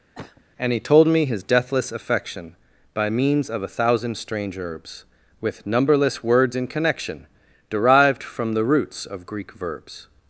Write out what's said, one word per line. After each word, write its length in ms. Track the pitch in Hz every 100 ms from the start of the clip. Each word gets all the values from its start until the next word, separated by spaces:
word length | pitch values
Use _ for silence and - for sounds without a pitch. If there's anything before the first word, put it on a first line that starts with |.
| _ - - _ _ -
And 140 | 123
he 80 | 117
told 280 | - 151 160
me 180 | 160 143
his 180 | 107
deathless 480 | - 123 123 135 -
affection, 640 | 113 - 117 - 95 82 87 _ _ _
By 160 | - 107
means 400 | 113 139 147 127
of 120 | 110
a 60 | 95
thousand 480 | - 117 117 117 110
strange 420 | - 107 101 92
herbs, 460 | 87 80 - - _ _ _ _
With 260 | 110 - 101
numberless 560 | 117 139 143 139 -
words 320 | 113 123 127 123
in 120 | 127
connection, 600 | 156 160 - - 78 73 _ _ _ _
Derived 540 | 107 117 135 139 127
from 300 | - - 113
the 100 | 110
roots 420 | 113 147 98 - -
of 200 | 95 87
Greek 260 | 104 95
verbs. 560 | - 87 73 - - - _